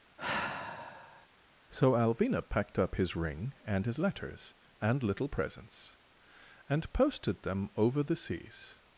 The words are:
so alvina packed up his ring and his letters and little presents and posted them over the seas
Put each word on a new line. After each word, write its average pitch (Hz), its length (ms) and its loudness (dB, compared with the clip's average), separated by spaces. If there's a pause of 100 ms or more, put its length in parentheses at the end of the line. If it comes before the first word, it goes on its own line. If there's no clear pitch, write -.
(1700)
so 131 200 6
alvina 117 540 2
packed - 300 0
up 95 180 2
his 92 200 2
ring 82 380 -2 (120)
and 98 200 0
his 113 120 -2
letters - 560 -4 (280)
and 120 200 2
little 117 280 0
presents - 720 -6 (680)
and 151 260 -2
posted 247 500 0
them 98 340 -2
over 123 240 4
the 151 140 0
seas - 640 -8 (180)